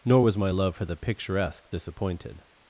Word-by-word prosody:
Nor 125 +1 +8
was 110 -4 +5
my 95 -2 +2
love 95 -2 +1
for 105 - -4
the 85 0 -5
picturesque 100 0 -3
disappointed. 95 -3 -6
95 Hz, 180 wpm, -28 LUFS, 90-105 Hz, -, Nor